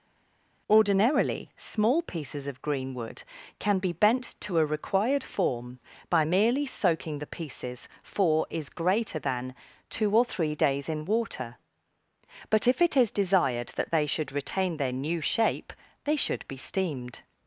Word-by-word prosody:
Ordinarily, 215 +4 +3
small 230 +9 +2
pieces 145 - -6
of 135 -2 -7
green 135 -3 -2
wood 115 -2 -6 0.4
can 205 -1 +2
be 185 -2 -1
bent 220 +8 +3
to 185 -5 -2
a 160 - +5
required 195 - 0
form 125 -8 -3 0.3
by 165 -3 +4
merely 220 - +2
soaking 165 - 0
the 150 - -6
pieces 125 -6 -6
for 160 -5 +1
is 155 -4 -4
greater 185 +1 0
than,. 130 -1 -3 0.3
two 215 -1 +1
or 240 - +6
three 160 -10 -2
days 140 -1 +1
in 155 -1 -3
water; 175 - -2 0.9
but 215 +2 +3
if 260 - +3
it 345 -5 +4
is, 245 -5 +5
desired 175 - +1
that - - -3
they 155 -3 +2
should 155 +1 0
retain 165 +5 -1
their 135 -4 -1
new 155 +6 -2
shape, 225 +9 0 0.3
they 300 +1 +2
should 295 - +1
be 135 - -7
steamed. 135 -6 -3
165 Hz, 150 wpm, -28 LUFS, 140-210 Hz, 0.9 s, or